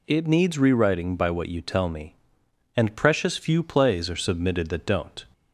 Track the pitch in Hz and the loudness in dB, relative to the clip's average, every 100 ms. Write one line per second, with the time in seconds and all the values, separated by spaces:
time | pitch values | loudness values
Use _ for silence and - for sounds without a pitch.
0 | - 151 165 160 185 151 135 123 104 90 | -2 -2 2 2 2 4 4 4 2 2
1 | 87 90 87 85 82 85 - 95 90 78 | -2 0 0 0 -4 -8 -4 -2 -2 -6
2 | 78 _ _ _ _ _ _ - 110 - | -12 _ _ _ _ _ _ 0 0 2
3 | 147 156 185 - - 160 165 143 135 90 | 2 2 -2 -4 -2 -2 0 2 2 0
4 | 82 85 - 85 90 87 80 85 - 95 | -4 -6 -4 -2 -2 -2 -4 -6 -2 -4
5 | 71 - - _ _ | -4 -18 -20 _ _